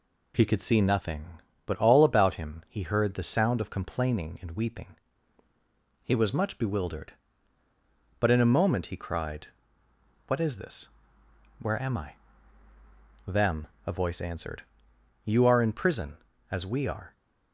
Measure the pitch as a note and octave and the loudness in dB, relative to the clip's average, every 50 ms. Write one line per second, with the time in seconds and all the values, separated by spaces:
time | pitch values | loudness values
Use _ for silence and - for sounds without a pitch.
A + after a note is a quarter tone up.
0 | _ _ _ _ _ _ _ - A2 - A2 G2 - - A#2+ A2 G2+ F#2+ G2+ F#2+ | _ _ _ _ _ _ _ 2 2 2 2 -2 2 2 4 4 4 4 2 0
1 | - - D#2 D2+ D#2 E2 E2 - _ _ _ _ _ - G2 - A2 A2+ B2 D3 | -2 -6 -8 -8 -10 -14 -16 -20 _ _ _ _ _ -6 -2 2 6 6 8 8
2 | D#3 C#3+ - A2 G2 F#2 - - E2 D2+ D2+ D#2+ - _ _ G#2+ F2+ - G2+ G#2+ | 6 6 6 4 4 4 2 -2 -8 -8 -10 -12 -16 _ _ -10 -6 -2 0 0
3 | G#2+ G2+ F#2 - F2+ - - A2+ A2 A#2 B2 A2+ G#2+ - - G2+ F#2 - - - | 0 0 -2 -4 -4 -2 0 2 2 2 2 -2 -4 -4 -4 -6 -6 -4 -4 -2
4 | B2+ B2+ B2 G2 D#2+ D#2+ E2+ - - E2+ D#2+ G2 A2+ A2+ - - - - - _ | -2 0 0 -2 -4 -6 -10 -10 -10 -10 -6 -4 -4 -6 -6 -10 -16 -16 -20 _
5 | _ _ _ _ _ _ _ _ _ _ _ _ _ _ _ _ _ _ _ _ | _ _ _ _ _ _ _ _ _ _ _ _ _ _ _ _ _ _ _ _
6 | _ - A#2+ A2+ A2+ G2 A2 D#3 G3 G3 - _ B2 G2+ G2+ G2+ F#2 E2+ E2 D2+ | _ -2 0 2 2 0 2 -2 -2 -2 -2 _ -4 -2 -2 -2 -2 -4 -6 -10
7 | - - - _ _ _ _ _ _ _ _ _ _ _ _ _ _ _ _ _ | -12 -14 -20 _ _ _ _ _ _ _ _ _ _ _ _ _ _ _ _ _
8 | _ _ _ _ - A#2 A#2+ B2 A#2+ A#2+ B2 D3 F#3+ G3 C3+ F#2 E2+ - F#2+ - | _ _ _ _ 2 2 4 4 4 4 4 4 4 2 0 -2 -4 -8 -10 -12
9 | - - F2 E2 D#2+ D2+ D2+ D2+ - - _ _ _ _ _ _ _ _ _ _ | -8 -6 -4 -4 -4 -4 -8 -10 -12 -18 _ _ _ _ _ _ _ _ _ _
10 | _ _ _ _ _ - C3+ C#3+ E3 D#3 A#2+ G2 G2+ - - - - - _ _ | _ _ _ _ _ -4 -2 -2 -2 -4 -4 -6 -10 -12 -12 -12 -14 -16 _ _
11 | _ _ _ _ _ _ _ _ _ _ _ _ - G#2+ A2 G#2+ B2+ C3 B2+ F#2 | _ _ _ _ _ _ _ _ _ _ _ _ -4 -4 -4 -2 -4 -4 -4 -6
12 | C#2+ C#2+ - _ _ _ _ _ _ - _ - - - - - - - - - | -6 -10 -16 _ _ _ _ _ _ -20 _ -20 -20 -20 -20 -20 -20 -20 -20 -20
13 | - _ - - _ - F2+ G#2 G#2 F#2+ E2 D#2 D2+ - _ _ _ F2 F2 F#2+ | -20 _ -20 -14 _ -2 2 2 2 2 0 -2 -8 -12 _ _ _ -6 -2 -2
14 | F2+ F2 E2+ - F2+ F2 E2+ D#2 - - - - - _ _ _ _ _ _ _ | -2 -2 -2 -4 -6 -6 -6 -6 -8 -10 -10 -12 -16 _ _ _ _ _ _ _
15 | _ _ _ _ _ G#2+ G#2+ A#2+ B2 B2 B2 A#2+ A#2 A2 G#2+ - - F#3 D#3 A#2 | _ _ _ _ _ 0 2 4 6 6 6 4 4 0 -2 0 0 0 0 0
16 | D#2+ D2 D2 - _ _ _ _ _ _ - F#2 F#2 F#2+ A2+ C#3+ C#3+ F2+ D2+ - | -6 -8 -10 -18 _ _ _ _ _ _ -6 -6 -4 -4 -4 -4 -4 -4 -6 -8
17 | F#2 - _ _ _ _ _ _ _ _ | -12 -18 _ _ _ _ _ _ _ _